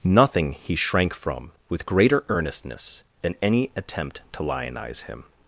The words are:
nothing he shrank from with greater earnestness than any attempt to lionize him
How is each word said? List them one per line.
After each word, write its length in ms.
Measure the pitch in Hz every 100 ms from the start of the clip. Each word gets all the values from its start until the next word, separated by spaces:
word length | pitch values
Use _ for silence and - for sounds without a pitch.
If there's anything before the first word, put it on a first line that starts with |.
nothing 520 | 90 101 139 90 73 -
he 160 | -
shrank 380 | 80 - 95 90
from 380 | - - 64 67 _ _
with 160 | 85
greater 380 | - 92 123 143 -
earnestness 760 | 87 76 - - 57 - - _ _
than 120 | 87 -
any 300 | 101 117 135
attempt 460 | - - - 76 - -
to 120 | -
lionize 600 | 76 65 62 60 57 60
him 220 | - 57 - _